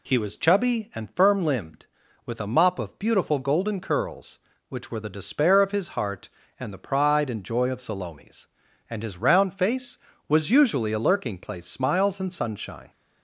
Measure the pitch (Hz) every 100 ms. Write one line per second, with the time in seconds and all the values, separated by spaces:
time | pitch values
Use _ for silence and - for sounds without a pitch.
0 | - 127 104 - - 196 247 233 202 113
1 | 107 - 196 202 160 127 80 78 - _
2 | _ _ - 117 104 135 180 - 107 _
3 | 214 220 - 147 135 156 196 202 - 143
4 | 92 71 - - _ _ _ 127 - 113
5 | 101 98 - - 160 196 196 202 175 -
6 | 104 98 - _ _ _ 117 98 - 139
7 | 147 147 143 110 92 117 123 127 - 98
8 | 90 76 - - - _ _ _ _ 110
9 | 107 87 120 180 196 - 196 254 - -
10 | _ _ _ 156 143 262 269 131 110 107
11 | 127 190 240 92 - 92 - - 131 175
12 | 202 180 190 - 117 104 - 76 62 _
13 | _ _